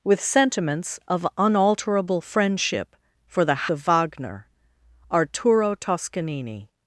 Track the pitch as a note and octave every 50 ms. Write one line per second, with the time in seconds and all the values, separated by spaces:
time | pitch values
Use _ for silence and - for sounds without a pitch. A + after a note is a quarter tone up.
0 | _ G3 G3+ F#3+ - - - C4+ C4+ C4 - G#3 F3 D3+ C#3+ D#3+ F3+ - - -
1 | _ - F3+ F3 F3 - _ - G3 A3 G#3+ G3+ F#3+ G3+ G#3+ - - A3 G3+ G3+
2 | F#3 F3+ F#3 E3+ - - - G#3+ G3+ G3 G3 F#3 - - - G#2 - _ _ _
3 | _ _ _ _ _ _ - F3+ E3+ D3 C#3 C3+ - - E3 C#3+ D3 F3+ E3+ E3
4 | E3 D#3 - - C3 G#2 G2 G2 G#2 _ _ _ _ _ _ _ _ _ _ _
5 | _ _ F#3+ E3+ D#3+ D3 - - - A#3+ A3+ A3 G#3+ G#3 G#3 _ - - F#3 E3
6 | - - - F#3 E3 D#3+ D3 C#3 B2+ A2+ G#2+ G2+ G2+ _ _ _ _